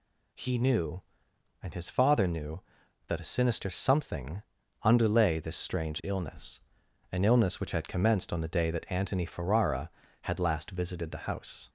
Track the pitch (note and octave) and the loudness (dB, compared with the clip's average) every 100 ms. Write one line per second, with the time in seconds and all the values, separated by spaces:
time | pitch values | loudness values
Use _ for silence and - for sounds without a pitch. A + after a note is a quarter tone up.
0 | _ _ _ - B2+ B2 C3 A2+ D#2+ F2 | _ _ _ -8 -2 2 2 2 0 -6
1 | _ _ _ _ _ _ D#2 F2 - - | _ _ _ _ _ _ -8 -6 -4 2
2 | C3 C3+ F#2 E2 D2 E2 _ _ _ _ | 4 4 2 0 -4 -8 _ _ _ _
3 | _ D#2+ E2+ - B2 - F#2+ - - D3 | _ -4 -2 2 2 0 -2 0 2 2
4 | - C#2+ B1+ F#2+ - _ _ _ G#2+ A#2+ | 0 -8 -6 -8 -10 _ _ _ 4 4
5 | A2 A2+ G2+ D#2+ D#2+ - - F2+ D#2+ D2+ | 4 4 4 2 -2 -4 -2 -2 -2 -4
6 | F#2 F#2+ E2+ - - - _ _ _ _ | -4 -4 -4 -8 -12 -14 _ _ _ _
7 | _ F2+ G2+ B2 F#2+ - F#2 E2+ - F#2 | _ 0 4 6 4 0 -2 -4 -2 0
8 | G#2+ G#2 - E2 D#2+ F2 E2 E2 - F#2 | 2 2 0 -4 0 0 0 -2 -4 -4
9 | G2 F#2+ E2+ - F2 A2 F2 C2 D2+ _ | -2 -2 -2 -4 0 2 2 -2 -6 _
10 | _ _ - F2 F2 D#2 - F#2 F2+ E2+ | _ _ -6 0 0 0 -4 -4 -4 -4
11 | E2 - - E2 - - - | -6 -6 -6 -6 -8 -10 -12